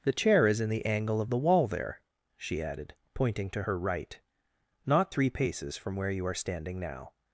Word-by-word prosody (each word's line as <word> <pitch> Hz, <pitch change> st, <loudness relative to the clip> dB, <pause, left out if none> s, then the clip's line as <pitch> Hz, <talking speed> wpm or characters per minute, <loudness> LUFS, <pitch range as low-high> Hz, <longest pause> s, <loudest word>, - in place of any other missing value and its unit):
The 135 Hz, -, +3 dB
chair 205 Hz, -, +6 dB
is 105 Hz, +1 st, +3 dB
in 110 Hz, -1 st, -1 dB
the 110 Hz, 0 st, -2 dB
angle 110 Hz, 0 st, +1 dB
of 110 Hz, +3 st, -5 dB
the 120 Hz, -, +1 dB
wall, 165 Hz, +2 st, +5 dB
there," -, -, -6 dB, 0.3 s
she -, -, -5 dB
added, -, -, -8 dB, 0.2 s
pointing 105 Hz, -6 st, -1 dB
to 105 Hz, 0 st, -4 dB
her 100 Hz, -2 st, -2 dB
right, 90 Hz, -1 st, -4 dB, 0.7 s
"not 150 Hz, +8 st, +4 dB
three 135 Hz, -2 st, +2 dB
paces 70 Hz, -, -3 dB
from 95 Hz, 0 st, -7 dB
where 95 Hz, 0 st, -1 dB
you 95 Hz, -1 st, -3 dB
are 90 Hz, -, -2 dB
standing 90 Hz, +1 st, -5 dB
now. 70 Hz, -7 st, -9 dB
105 Hz, 205 wpm, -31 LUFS, 95-130 Hz, 0.7 s, chair